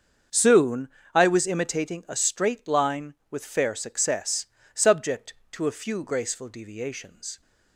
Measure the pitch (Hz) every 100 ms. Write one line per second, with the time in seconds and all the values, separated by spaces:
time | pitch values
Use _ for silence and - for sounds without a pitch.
0 | _ _ _ - 233 220 131 123 135 _
1 | _ 165 180 180 185 170 170 160 156 170
2 | - 131 - - 202 240 - 147 139 143
3 | 147 - _ 143 - - 127 107 117 -
4 | - 113 - - - _ _ - - 175
5 | 143 127 - - _ - 156 - 220 208
6 | 135 135 113 - 127 117 107 107 131 127
7 | - _ - - _ _ _